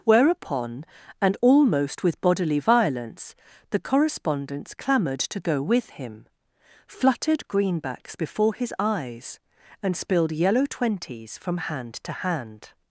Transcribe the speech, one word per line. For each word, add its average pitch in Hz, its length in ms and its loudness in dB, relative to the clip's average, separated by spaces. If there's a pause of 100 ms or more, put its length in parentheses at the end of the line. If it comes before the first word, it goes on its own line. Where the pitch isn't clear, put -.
Whereupon 160 800 2 (360)
and 196 200 2
almost 247 600 4
with 175 180 0
bodily 175 380 2
violence 135 760 0 (340)
the 196 100 -2
correspondents 147 960 -2
clamoured 180 460 0
to - 200 -6
go 156 220 0
with 220 300 0
him, 113 340 -12 (640)
fluttered 269 600 0
greenbacks 180 720 -4
before 214 380 0
his 247 240 -4
eyes, 143 600 -4 (440)
and 185 120 0
spilled 170 360 0
yellow 190 340 2
twenties 175 720 -4
from 175 320 -4
hand 123 240 -6 (100)
to - 80 -8
hand. 123 600 -6 (180)